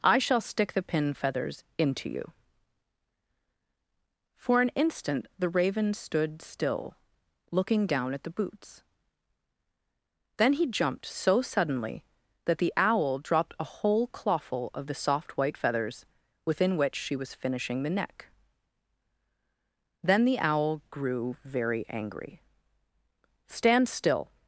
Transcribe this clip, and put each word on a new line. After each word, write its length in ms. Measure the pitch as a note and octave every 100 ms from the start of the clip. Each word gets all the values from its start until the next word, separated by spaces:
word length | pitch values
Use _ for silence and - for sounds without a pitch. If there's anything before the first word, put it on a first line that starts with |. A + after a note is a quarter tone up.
I 140 | - A#3
shall 240 | - B3
stick 320 | - - G#3
the 80 | -
pin 320 | - D#3+ D3
feathers 500 | C#3+ C3+ C3 C#3+ D3 _ -
into 320 | D3+ C3+ -
you!" 240 | A1+ - - _ _ _ _ _ _ _ _ _ _ _ _ _ _ _ _ _ _ _
For 280 | _ - B3
an 80 | B3
instant 580 | - D#4+ - - C#3 - -
the 120 | F3+
raven 440 | F3+ F3+ G3+ G#3
stood 480 | G3+ - D#3 D#3 D#3
still, 540 | - - C#3+ G#2+ - - _ _ _ _ _
looking 340 | F3 F#3+ A3
down 300 | G3+ C#3 B2+
at 80 | C3+
the 120 | -
boots. 460 | F3 G3+ - - - _ _ _ _ _ _ _ _ _ _ _ _ _ _ _ -
Then 160 | A#3
he 120 | C#4+
jumped 400 | D#4 - D3 -
so 380 | - - - G#3
suddenly 600 | B3+ - D#3+ C3 A2+ B2 _ _ _ _
that 120 | - E3
the 160 | F3
owl 440 | - G3 A3+ C#3 C3+
dropped 340 | - D#3+ - -
a 60 |
whole 420 | D#3 - G#3 G#3+ A#3+
clawful 640 | - G#3+ E3 - B2+ A#2+
of 140 | - C#3
the 80 |
soft 420 | C#3 - C#3+ - -
white 200 | C#3
feathers 500 | - B2+ A#2 A2 - _ _ _ _
within 320 | - D#3 F#3 F3
which 180 | C#3+
she 220 | - - C#3
was 180 | C3+
finishing 480 | - C3 B2+ - B2
the 60 | C#3+
neck. 380 | G3 - - - _ _ _ _ _ _ _ _ _ _ _ _ _ _ _ _ _
Then 220 | E3 G3+
the 160 | B3 B3
owl 420 | D#3 D3+ D3+ D#3 _
grew 440 | C#3+ C3+ B2+ B2 B2
very 420 | C3+ C3+ A#2 A#2 -
angry. 520 | A2+ G#2+ - - - _ _ _ _ _ _ _ _ _ _ _
"Stand 400 | - A#3 A#3+ B3+
still!" 420 | - D#3+ G#2+ - _